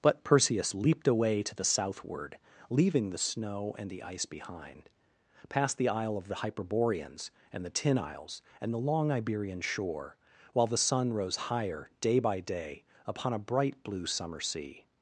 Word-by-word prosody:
But 150 - +5
Perseus 130 -9 +6
leaped 150 +12 +2
away 110 -3 +4
to - - -5
the - - -6
southward, - - 0 0.3
leaving 125 - +4
the 85 - -7
snow 105 -2 -2
and 100 -2 -8
the 95 -1 -10
ice 90 0 -4
behind: - - -14 0.6
past 140 -1 +1
the 125 -1 +3
isle 110 -1 -1
of 100 - -9
the 100 -2 -5
Hyperboreans, 105 +2 -2 0.2
and 90 - -6
the 90 - -7
tin 140 - +3
isles, - - -9 0.2
and 115 +3 -2
the 115 - -2
long 150 +4 +2
Iberian 105 -6 -2
shore, - - -3 0.4
while 120 -2 +5
the 120 0 -1
sun 125 -1 +4
rose 95 -4 -1
higher 120 -4 -3
day 115 +3 +4
by 105 -6 +1
day 90 - -7 0.2
upon 130 - -3
a 110 -2 -3
bright 135 +4 0
blue 95 -6 -6
summer 85 -1 -2
sea. 70 0 -5
110 Hz, 170 wpm, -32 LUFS, 100-125 Hz, 0.6 s, Perseus